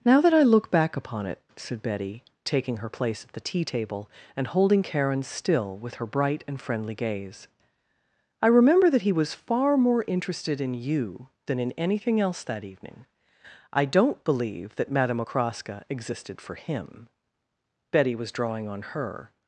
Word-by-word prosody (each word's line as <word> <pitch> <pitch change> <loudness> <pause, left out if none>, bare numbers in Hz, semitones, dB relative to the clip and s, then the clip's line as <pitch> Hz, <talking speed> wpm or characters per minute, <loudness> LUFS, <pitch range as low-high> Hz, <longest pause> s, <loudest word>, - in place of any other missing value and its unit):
Now 255 +3 +8
that 345 0 +6
I 315 - +8
look 225 -6 +6
back 160 -2 +3
upon 115 -7 -6
it," 85 - -7 0.2
said 115 -3 -9
Betty, 105 +1 -5 0.2
taking 130 -4 -1
her 110 +2 -8
place 115 -3 -4
at - - -28
the - - -12
tea 175 -2 -1
table 110 -7 -5 0.3
and 135 -1 -2
holding 195 +2 +4
Karen 135 -6 -1
still 125 - -1
with 120 +3 -10
her 115 - -6
bright 140 +5 0
and 140 -1 -7
friendly 110 -4 -5
gaze, 100 -4 -6 0.9
"I 225 - +5
remember 280 +11 +8
that 260 -6 +2
he 205 - +3
was 155 -4 0
far 275 +5 +2
more 245 -3 +4
interested 180 -5 -3
in 130 -2 -2
you 125 - -4 0.2
than 135 -3 -2
in 125 0 -2
anything 210 +7 0
else 185 -3 -1
that 105 -1 -6
evening. 95 -2 -16 0.7
I 140 0 +3
don't 190 - +3
believe 115 - -2
that - - -2
Madame 130 -4 +1
Okraska 115 -3 -4
existed 130 -5 -8
for - - -11
him." - - -9 0.8
Betty 130 -4 +4
was 115 -3 -7
drawing 110 -3 -4
on 100 0 -9
her - - -8
135 Hz, 170 wpm, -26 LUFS, 110-185 Hz, 0.9 s, Now